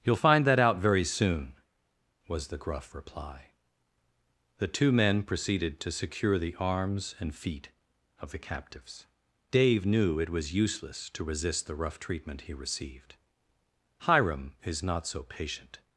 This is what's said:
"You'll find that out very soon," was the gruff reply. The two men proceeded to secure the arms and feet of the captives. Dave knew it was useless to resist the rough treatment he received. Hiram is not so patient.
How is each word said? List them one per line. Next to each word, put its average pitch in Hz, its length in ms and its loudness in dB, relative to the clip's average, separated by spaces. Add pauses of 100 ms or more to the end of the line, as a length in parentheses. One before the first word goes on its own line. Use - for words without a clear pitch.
"You'll 117 120 4
find 151 340 6
that 131 120 6
out 117 180 6
very 98 260 4
soon," 82 520 0 (720)
was 80 200 -6
the 73 100 -10
gruff 69 380 -8
reply. 71 560 -14 (1080)
The 101 80 0
two 143 240 2
men 104 320 4
proceeded 87 580 -2
to 87 100 -6
secure 98 480 -2
the 85 160 -4
arms 95 640 -4
and 78 160 -6
feet 78 360 -8 (500)
of 76 120 -12
the 80 60 -10
captives. - 680 -14 (440)
Dave 120 360 4
knew 101 340 4
it 82 100 0
was 82 240 -4
useless 101 560 -2
to - 140 -8
resist 78 420 -4
the 76 100 -8
rough 78 240 -6
treatment 76 420 -8
he - 120 -12
received. 67 640 -10 (840)
Hiram 80 640 2
is 78 200 -6
not 87 240 -2
so - 160 -8
patient. - 560 -10 (160)